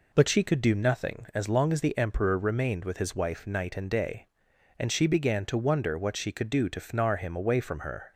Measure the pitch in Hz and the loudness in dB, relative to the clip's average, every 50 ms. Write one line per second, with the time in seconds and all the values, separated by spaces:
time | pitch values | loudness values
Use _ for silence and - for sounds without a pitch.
0 | _ _ _ 160 143 - - 208 190 - 165 131 120 113 104 101 110 123 127 - | _ _ _ 6 6 6 4 2 2 2 0 4 4 4 4 4 2 0 0 0
1 | - - - - 117 - _ 107 101 101 110 123 139 160 160 147 - 147 - - | -4 -6 -6 -8 -16 -6 _ -4 -2 2 2 2 2 2 0 0 0 0 0 0
2 | 120 107 - - 107 95 95 92 98 107 110 120 131 127 107 87 82 92 90 - | -2 0 0 0 2 2 2 2 0 0 0 0 0 -2 -2 -2 -4 -6 -4 -4
3 | 98 87 - 95 87 85 82 - - 101 101 98 90 90 - 98 95 95 113 113 | -4 -4 -2 -2 -2 -2 -2 -6 -6 -4 -4 -4 -4 -4 -6 -6 -4 -2 -2 -2
4 | 92 - - - - _ _ _ _ _ _ _ _ _ _ - - 120 - - | -2 -2 -6 -12 -16 _ _ _ _ _ _ _ _ _ _ -4 -4 -2 2 2
5 | 156 160 165 165 143 127 110 101 98 - - 117 120 139 156 151 113 82 78 82 | 2 4 4 2 2 2 0 0 -2 -2 -2 0 2 2 0 2 0 -2 -2 -2
6 | 98 104 - - - 107 - - 110 110 139 143 120 90 - 92 - - - 113 | -2 -4 -4 -2 -6 -6 -4 -4 -4 0 2 0 0 0 -2 -6 -10 -4 -2 0
7 | 113 113 104 90 92 85 85 87 95 113 120 127 - - 82 73 - 73 60 52 | 0 0 0 -2 -4 -6 -6 -2 0 2 2 2 0 -2 -8 -6 -6 -8 -8 -8
8 | - - _ | -12 -16 _